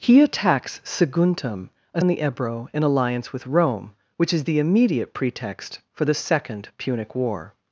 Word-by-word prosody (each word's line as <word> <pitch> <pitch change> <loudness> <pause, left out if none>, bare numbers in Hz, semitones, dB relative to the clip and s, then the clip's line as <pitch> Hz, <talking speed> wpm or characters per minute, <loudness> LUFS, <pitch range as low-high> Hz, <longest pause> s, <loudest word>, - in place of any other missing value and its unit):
He 245 +2 +9
attacks 295 0 +2
Saguntum, 150 - 0 0.2
a 170 - 0
on 180 - +3
the 175 -3 +1
Ebro 120 -4 -3
in 150 +1 0
alliance 125 -4 0
with 130 -1 -9
Rome, 130 - +1 0.2
which 170 0 +2
is 160 -4 0
the 155 0 +1
immediate 210 +11 +3
pretext 120 -6 -6
for - - -2
the 150 0 +2
second 135 - -2
Punic 120 -3 -5
war. 110 -10 -4
140 Hz, 165 wpm, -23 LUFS, 120-170 Hz, 0.2 s, He